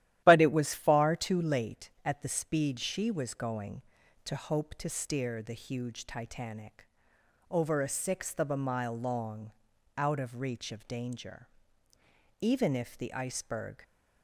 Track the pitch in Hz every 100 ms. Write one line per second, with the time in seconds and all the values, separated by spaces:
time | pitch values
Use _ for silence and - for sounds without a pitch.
0 | _ _ - 165 156 156 143 - - 147
1 | 151 165 - 180 160 135 110 - - _
2 | 147 143 135 - - 160 147 120 - -
3 | 226 185 123 - 117 110 101 120 - _
4 | _ _ - 139 - 151 151 - 170 -
5 | - 147 123 113 110 113 - 131 123 113
6 | - 120 117 - 117 107 107 - - _
7 | _ _ _ _ _ 175 156 151 139 -
8 | - 185 - - 147 139 135 123 120 117
9 | 123 120 110 107 107 - _ _ _ -
10 | 143 147 127 123 135 120 - 107 - 120
11 | 123 123 95 92 123 - _ _ _ _
12 | _ _ _ _ 220 262 190 127 120 -
13 | 123 - 131 - - 113 104 107 - _
14 | _ _